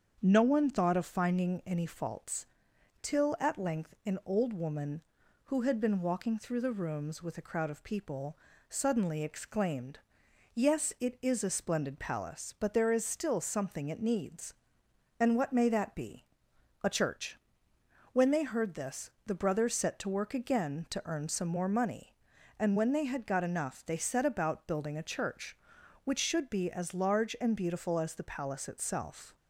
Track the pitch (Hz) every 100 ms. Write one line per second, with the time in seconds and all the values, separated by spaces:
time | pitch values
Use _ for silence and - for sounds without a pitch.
0 | _ _ 190 208 240 294 285 - 175 180
1 | 170 - 180 180 180 180 - 170 170 -
2 | 131 107 - - - _ _ _ _ _
3 | - 285 294 - 294 - 185 160 - -
4 | - 190 - 196 247 202 160 151 143 151
5 | _ _ _ _ - 269 240 226 220 196
6 | 175 180 233 220 - 240 254 208 165 151
7 | 147 156 170 160 - 170 156 147 - 208
8 | - 135 143 - - - _ - 269 240
9 | 180 156 151 - - 214 190 139 127 -
10 | _ _ _ _ _ - 277 302 - -
11 | 247 247 254 247 196 - - 160 139 139
12 | - 117 85 - - - 214 226 226 226
13 | - - 330 208 - 220 196 165 143 -
14 | 220 226 135 - - - _ _ _ _
15 | _ _ 233 233 269 247 240 220 196 -
16 | 110 - _ _ _ _ _ _ 196 -
17 | 151 - - - _ _ _ _ _ _
18 | _ 247 262 302 277 220 220 160 135 -
19 | - _ - 180 196 190 233 - 170 -
20 | 196 196 208 262 240 254 151 143 165 -
21 | - 156 151 - 175 175 185 214 233 110
22 | - _ _ _ - - 214 202 226 294
23 | 277 262 214 185 175 175 135 - - 160
24 | - 247 277 214 160 - - 151 151 151
25 | - - 208 - - - - - - -
26 | - 269 - 330 269 196 180 - 175 180
27 | 190 208 226 - 233 202 175 170 - 170
28 | 160 - - - 139 139 - - - 170
29 | 82 - - _